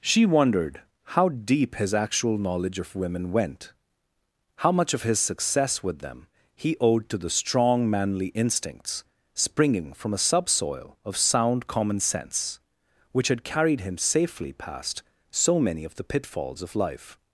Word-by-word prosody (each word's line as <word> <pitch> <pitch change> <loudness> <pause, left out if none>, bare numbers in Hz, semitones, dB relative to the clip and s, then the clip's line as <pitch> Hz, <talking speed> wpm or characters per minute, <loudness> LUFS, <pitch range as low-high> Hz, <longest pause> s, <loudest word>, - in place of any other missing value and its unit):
She 225 0 +6
wondered 135 - +3 0.2
how 180 +2 +3
deep 130 - 0
his 100 -2 -2
actual 105 +1 +1
knowledge 95 -1 -3
of 90 0 -9
women 90 -1 -5
went, 115 0 -2 0.9
how - - +3
much 175 -3 +2
of - - -6
his 115 -2 +2
success 135 +3 +1
with 90 -6 -5
them 60 -2 -13 0.3
he 155 +1 -2
owed 115 -1 +4
to 110 - -4
the 85 -1 -7
strong 120 +7 +3
manly 100 -2 -1
instincts 115 +4 -2 0.3
springing 100 - +1
from 105 +7 -6
a 95 - +1
subsoil 175 +1 +1
of - - -7
sound 120 +1 +3
common 105 -2 -1
sense - - -1 0.5
which 130 0 +1
had 120 -3 0
carried 155 -1 +1
him 90 -1 -8
safely 160 - +1
past - - -7 0.3
so 170 0 +4
many 80 - -1
of 80 - -12
the - - -9
pitfalls 65 - -6
of - - -10
life. - - -5
110 Hz, 155 wpm, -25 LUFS, 95-135 Hz, 0.9 s, She